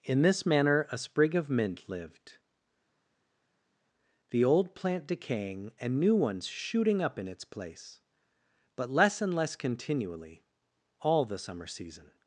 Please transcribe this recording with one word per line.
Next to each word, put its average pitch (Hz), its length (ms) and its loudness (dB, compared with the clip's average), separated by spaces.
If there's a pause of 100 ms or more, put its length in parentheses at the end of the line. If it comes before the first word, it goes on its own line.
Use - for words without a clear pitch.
In 135 200 2
this 190 240 2
manner 147 440 4
a 123 60 -4
sprig 156 380 2
of 156 140 -2
mint 107 380 0
lived, 87 500 -10 (1900)
the 120 120 2
old 165 300 4
plant 180 320 -4
decaying, 104 760 -6
and 127 220 0
new 208 140 6
ones 107 320 0
shooting 214 560 0
up 135 160 -2
in 95 100 -6
its 90 160 -14
place, - 560 -14 (760)
but 123 140 -6
less 175 320 4
and 190 140 0
less 160 200 0
continually, 95 840 -4 (600)
all 156 240 2
the 104 120 -6
summer 87 300 -10
season. 82 460 -14 (140)